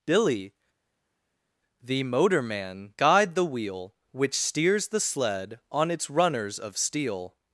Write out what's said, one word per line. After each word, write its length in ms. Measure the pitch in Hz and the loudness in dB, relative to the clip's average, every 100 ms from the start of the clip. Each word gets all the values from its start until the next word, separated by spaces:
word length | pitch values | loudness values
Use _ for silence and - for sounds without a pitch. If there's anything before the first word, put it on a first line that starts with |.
Billy, 480 | - 185 208 110 95 _ _ _ _ _ _ _ _ _ _ _ _ _ | 2 2 2 0 -6 _ _ _ _ _ _ _ _ _ _ _ _ _
the 220 | 120 131 | -4 -2
motorman, 920 | 131 123 190 180 117 101 95 92 101 - | 0 2 4 2 0 -6 -6 -10 -14 2
guide 380 | 143 190 208 165 | 6 6 4 0
the 100 | 175 | 0
wheel 500 | 127 104 92 92 _ _ | 0 -4 -6 -12 _ _
Which 220 | 131 135 | -2 0
steers 540 | - - 151 170 208 - | 0 -2 2 2 2 0
the 120 | 214 | -2
sled 600 | - 143 117 98 95 113 _ | -2 0 -2 -2 -8 -14 _
on 220 | 143 165 | -2 0
its 180 | 170 - | -2 -2
runners 480 | 143 175 127 104 104 | 2 2 0 -6 -8
of 180 | 107 - | -10 -4
steel. 600 | - 151 135 92 90 _ _ | -4 -2 -4 -4 -8 _ _